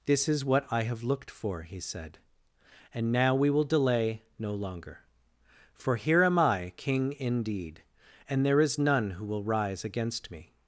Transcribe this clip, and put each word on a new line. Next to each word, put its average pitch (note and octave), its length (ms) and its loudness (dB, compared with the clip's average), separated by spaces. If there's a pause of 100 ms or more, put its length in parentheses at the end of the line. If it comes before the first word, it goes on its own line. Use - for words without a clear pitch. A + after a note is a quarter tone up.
"This C#3+ 220 2
is D3+ 160 0
what C3+ 280 2
I A#2 120 0
have A2+ 200 -4
looked C3+ 260 -2
for," F2+ 340 -6
he E2+ 160 -12
said; D#2+ 380 -10 (760)
"and A2+ 180 -2
now C3 240 4
we C#3+ 140 4
will C#3+ 140 4
delay B2 600 2 (160)
no G#2 140 -2
longer, F2+ 460 -8 (760)
for - 220 -2
here D#3+ 280 2
am F3+ 160 2
I G2 360 0
king C3+ 380 -2
indeed, A2 720 -4 (440)
and C3+ 180 2
there C#3 140 6
is D3 200 2
none C#3 340 2
who F#2 120 -8
will G#2 200 -4
rise G#2 400 -2
against A2+ 460 -4
me. D#2+ 220 -14 (160)